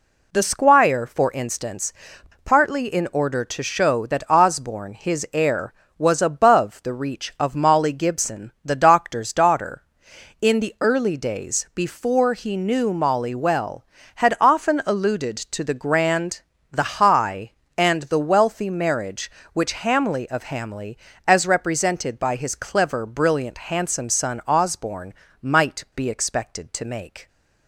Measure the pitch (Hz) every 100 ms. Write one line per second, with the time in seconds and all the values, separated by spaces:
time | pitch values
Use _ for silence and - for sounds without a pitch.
0 | _ _ _ 202 190 - 277 277 208 127
1 | 120 - 135 135 - - 117 101 - _
2 | - - - _ - 269 302 285 247 180
3 | 175 147 143 131 117 - 131 - 175 120
4 | 117 139 - 160 185 151 123 107 101 104
5 | 180 160 - 156 156 120 - _ _ _
6 | 160 160 170 147 226 214 104 - 127 123
7 | 139 123 - - 143 139 156 156 156 139
8 | 165 170 - 104 107 _ 147 139 160 170
9 | - 120 110 - 170 151 98 - _ _
10 | _ - - _ 220 220 214 - 214 262
11 | 226 147 127 101 92 - - - 175 -
12 | 240 254 247 233 220 190 190 254 233 175
13 | 143 127 120 123 165 156 104 - _ _
14 | - - 240 - 240 311 - 294 - 202
15 | 196 208 127 110 - - 147 127 143 160
16 | 165 165 175 - _ _ _ 143 - -
17 | 202 151 104 95 110 _ _ - 175 165
18 | 139 156 151 190 220 - 202 180 170 131
19 | 98 95 - - - 165 165 - 226 262
20 | 262 139 123 127 - 131 113 104 104 113
21 | - _ - 185 175 180 170 160 185 180
22 | 135 117 131 123 143 - - 202 165 127
23 | 113 127 160 151 123 - - 170 180 -
24 | 120 - 131 120 - 156 180 - 110 95
25 | 92 - _ _ 135 156 147 - - -
26 | 127 110 - 123 - - 82 - 117 117
27 | 85 - - _ _ _